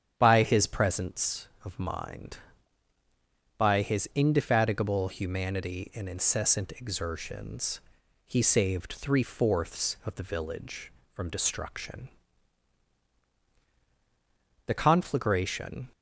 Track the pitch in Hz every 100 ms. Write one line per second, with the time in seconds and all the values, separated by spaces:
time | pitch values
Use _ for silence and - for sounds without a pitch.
0 | _ _ 120 113 110 113 - - 101 -
1 | 90 - - - - _ 95 - 92 -
2 | 50 - 50 - - _ _ _ _ _
3 | _ _ _ _ _ _ 107 101 101 104
4 | - - 147 147 - 113 110 101 104 101
5 | 92 - 95 92 95 95 90 90 - -
6 | 95 87 - 110 104 - 92 - 120 92
7 | 87 80 - - 104 113 - - - _
8 | _ _ _ 127 117 120 95 92 - -
9 | - 139 117 - 117 90 80 - - -
10 | - - 92 85 80 85 - - - -
11 | _ - 90 95 - - - - - -
12 | 127 _ _ _ _ _ _ _ _ _
13 | _ _ _ _ _ _ _ _ _ _
14 | _ _ _ _ _ _ - 113 147 170
15 | - 127 110 92 92 - - - 127 _